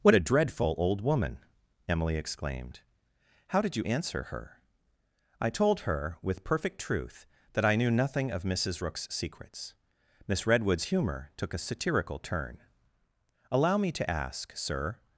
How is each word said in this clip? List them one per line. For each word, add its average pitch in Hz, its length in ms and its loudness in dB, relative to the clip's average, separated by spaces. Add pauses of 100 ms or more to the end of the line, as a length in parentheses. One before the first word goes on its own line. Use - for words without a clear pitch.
"What 202 140 8
a 87 120 4
dreadful 123 520 2
old 95 220 2
woman!" 107 360 0 (500)
Emily 82 280 0
exclaimed. 65 640 -6 (720)
"How 190 120 2
did 208 160 -4
you 110 60 -2
answer 113 400 -2
her?" 57 400 -12 (760)
"I 117 120 0
told 208 300 2
her, 78 420 -4
with 92 200 -2
perfect - 380 -2
truth, - 460 -6 (260)
that 104 120 2
I 107 100 6
knew 120 160 4
nothing 131 400 2
of 85 120 -4
Missus 92 380 0
Rook's - 320 -6
secrets. - 640 -10 (500)
Miss 98 220 -2
Redwood's 104 380 4
humor 82 500 -2
took - 180 -6
a 113 40 -4
satirical 107 600 -2
turn. 69 440 -6 (920)
'Allow 160 260 4
me 202 140 0
to - 180 -4
ask, 71 460 -6
sir 76 440 -4 (180)